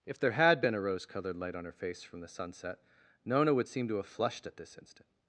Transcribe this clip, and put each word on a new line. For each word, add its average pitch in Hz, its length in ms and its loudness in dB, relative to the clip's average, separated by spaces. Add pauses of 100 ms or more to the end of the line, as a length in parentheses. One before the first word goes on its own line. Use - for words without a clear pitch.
If - 140 -10
there 131 120 4
had 160 300 6
been 120 120 4
a 104 80 0
rose 95 240 -2
colored 92 300 -6
light 90 200 -6
on 87 100 -8
her 85 60 -10
face 87 320 -8
from 90 180 -14
the 85 60 -12
sunset 87 520 -8 (440)
Nona 143 300 4
would 123 160 2
seem 123 200 -2
to 110 80 -2
have 98 100 -4
flushed - 400 -2
at 80 100 -12
this - 220 -16
instant. - 280 -20 (220)